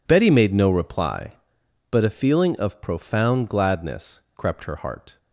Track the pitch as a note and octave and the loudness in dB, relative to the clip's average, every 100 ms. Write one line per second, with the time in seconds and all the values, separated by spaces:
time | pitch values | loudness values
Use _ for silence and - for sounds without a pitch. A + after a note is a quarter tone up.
0 | - E3+ A3+ C3+ G#2+ G2+ G2 F2+ E2 - | 4 4 6 4 4 4 2 2 -2 -6
1 | D#2+ G1+ G#2+ _ _ _ _ _ _ A#2+ | -6 -6 -12 _ _ _ _ _ _ 0
2 | G#2+ - C3 D#3 F3+ D3 G2+ - - E2+ | 0 0 0 2 0 0 -6 -6 -8 -8
3 | - G#2+ A#2 B2+ A2+ G#2 F#2+ F2+ E2 G#1+ | -4 -2 0 0 -2 0 0 -2 -6 -10
4 | - - _ - F2+ - - D2 - - | -14 -20 _ -8 -6 -6 -12 -10 -10 -12
5 | - _ _ | -18 _ _